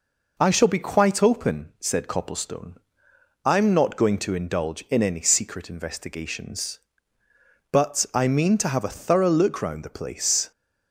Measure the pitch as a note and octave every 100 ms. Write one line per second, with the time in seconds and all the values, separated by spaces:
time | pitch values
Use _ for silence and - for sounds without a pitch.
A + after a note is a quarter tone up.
0 | _ _ _ _ F3 - A3 F3 - -
1 | G3+ F#3+ G#3 A#3 - D2+ D2+ _ - F2
2 | - F#2 - E2 - E2+ F2 F2 _ _
3 | _ _ _ _ C3+ F3+ G#3+ F3+ C3+ -
4 | A2+ G2+ - F2+ F2 F#2 D#2+ D#2+ - B2
5 | G#2 E2 - - G#2+ F#2 - F2 E2 -
6 | - E2 E2 - - F#2+ - - _ _
7 | _ _ _ _ _ _ _ C#3 - -
8 | - B2 B2+ C3+ E3+ G#3+ E3+ C3 G2+ -
9 | - F3+ F#3 D#3+ G3 - F2 D#2 D2 -
10 | C2+ B1+ - - - _ _ _ _